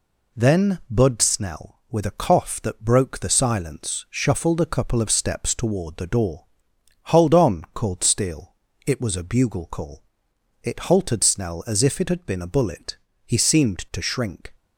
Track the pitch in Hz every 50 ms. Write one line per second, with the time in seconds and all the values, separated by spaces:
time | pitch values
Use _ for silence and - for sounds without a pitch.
0 | _ _ _ _ _ _ _ 107 110 131 156 180 196 202 185 - - - 107 101
1 | 127 135 120 - - - - - 107 90 78 - - - _ _ _ _ 113 110
2 | 95 98 - - - - 180 151 - - - - - 113 - _ 107 107 120 131
3 | 135 - - - - 92 - - 135 120 117 101 85 78 73 - - - - -
4 | - _ - - - 147 127 - - 170 170 160 165 - - 127 117 - 127 117
5 | 110 101 - - - 104 80 - - - - - 120 113 104 95 85 80 82 -
6 | 90 87 - 120 113 92 73 - _ _ _ _ _ _ _ _ _ _ _ _
7 | _ - - 165 170 147 160 175 170 139 87 78 - _ _ - - 101 90 -
8 | - - - - 107 90 80 73 - _ _ _ _ _ _ _ _ - 135 -
9 | 127 113 82 90 85 87 - 123 131 110 - 92 85 - - - 82 73 71 -
10 | _ _ _ _ _ _ _ _ _ _ _ _ - 120 - - - - 170 196
11 | - - 120 98 - - - - 95 85 85 85 - 117 110 98 123 139 - -
12 | 185 - 180 175 _ - 98 90 87 87 - 139 123 90 73 - _ - - _
13 | _ _ _ _ _ - 123 110 - - - 160 143 110 90 - - _ - -
14 | - - - - 120 98 78 - _ - - _ _ _ _